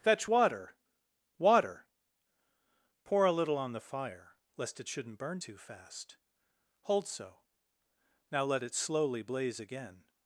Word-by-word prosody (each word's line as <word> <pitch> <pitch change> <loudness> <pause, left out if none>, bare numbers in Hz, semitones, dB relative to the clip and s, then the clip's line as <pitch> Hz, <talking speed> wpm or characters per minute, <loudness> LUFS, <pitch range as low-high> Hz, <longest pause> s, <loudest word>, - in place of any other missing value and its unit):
Fetch 220 0 +4
water! 230 +1 +3 0.6
Water! - - +5 1.1
Pour 200 -1 +4
a 180 - +6
little 165 -3 +1
on 130 -3 -4
The 110 - -8
fire, 120 -11 -10 0.2
lest - - -7
it - - -12
shouldn't 115 -3 -8
burn 170 +7 -6
too 110 - -11
fast. 95 - -15 0.6
Hold 200 -1 +1
so! - - -10 0.9
Now 140 -2 +1
let 135 -2 0
it 120 - -8
slowly 150 -8 0
blaze 125 -1 -4
again. 110 -6 -12
135 Hz, 135 wpm, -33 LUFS, 120-170 Hz, 1.1 s, a